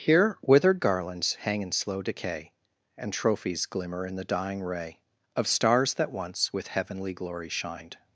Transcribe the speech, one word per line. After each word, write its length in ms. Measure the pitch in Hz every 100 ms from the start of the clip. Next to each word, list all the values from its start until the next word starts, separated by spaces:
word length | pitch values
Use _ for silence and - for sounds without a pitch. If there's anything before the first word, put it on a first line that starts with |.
Here, 360 | - 165 214 -
withered 380 | - 139 185 190
garlands 560 | 113 92 87 90 - -
hang 160 | 110 104
in 100 | 92
slow 300 | - - 95
decay, 520 | 95 - 95 80 82 _ _ _ _ -
And 160 | 120
trophies 540 | - 117 104 - 85 -
glimmer 360 | 95 90 90 92
in 80 |
the 100 | 92
dying 380 | 92 92 95 98
ray 360 | 92 87 82 - _ _ _
Of 120 | - 110
stars 460 | - 113 123 131
that 180 | - 160
once 400 | 110 90 92 -
with 180 | 98 -
heavenly 440 | 95 92 95 95
glory 360 | 92 90 87 85
shined. 480 | - 87 82 82 - _